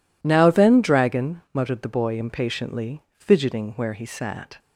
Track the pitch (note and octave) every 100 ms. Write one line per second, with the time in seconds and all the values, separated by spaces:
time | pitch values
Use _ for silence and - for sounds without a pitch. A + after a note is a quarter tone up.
0 | _ _ D3+ D#3+ E3 E3+ G#3 B3 G#3 C#3
1 | B2+ B2+ B2+ E3+ _ C#3 B2+ A#2+ A#2 B2
2 | A2+ A2+ A#2 - A#2+ - B2 A#2+ A2+ D3
3 | _ _ - F#3+ C3+ A2+ G#2+ G#2 A2+ G#2
4 | A2+ - A2+ F#2 - - _